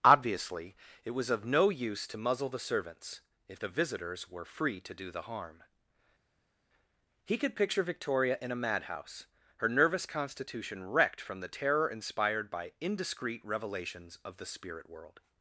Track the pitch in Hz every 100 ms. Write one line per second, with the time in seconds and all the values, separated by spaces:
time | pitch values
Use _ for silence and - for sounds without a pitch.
0 | 123 139 120 92 - 87 87 - - -
1 | 113 123 120 113 110 143 202 151 117 101
2 | - 107 117 127 135 123 - 113 85 82
3 | - - _ _ - 95 101 104 165 104
4 | 87 90 - 90 82 - 151 95 - 87
5 | 92 85 - 107 85 82 - _ _ _
6 | _ _ _ _ _ _ _ _ _ _
7 | _ _ - 170 269 - 196 - 175 165
8 | - 135 131 123 123 123 120 101 - 82
9 | - - - _ _ _ 117 127 160 170
10 | - 156 143 - 131 120 101 95 92 139
11 | 131 - - 95 90 - 139 151 156 110
12 | - - 104 110 107 87 87 _ 175 202
13 | 180 - - 113 104 107 107 98 87 -
14 | 87 - 101 92 95 - 92 82 76 80
15 | 80 - _ _